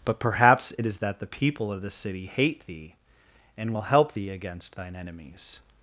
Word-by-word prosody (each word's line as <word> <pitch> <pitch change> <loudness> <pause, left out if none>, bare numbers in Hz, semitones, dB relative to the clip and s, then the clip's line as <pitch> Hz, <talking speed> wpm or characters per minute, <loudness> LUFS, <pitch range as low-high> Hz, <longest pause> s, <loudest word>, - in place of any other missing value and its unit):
But 115 -2 -2
perhaps 120 +3 +6
it 115 -1 -3
is 105 -3 -4
that 100 -2 -4
the - - -10
people 140 -8 -2
of 95 -1 -9
the 100 - -8
City 95 -2 -8
hate 145 +4 0
thee 80 -1 -15 0.6
and 110 +1 -5
will 105 -1 -4
help 150 +2 +4
thee 100 -2 -7
against 90 -2 -9
thine 90 -1 -12
enemies. 85 -6 -13
100 Hz, 195 wpm, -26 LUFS, 90-115 Hz, 0.6 s, perhaps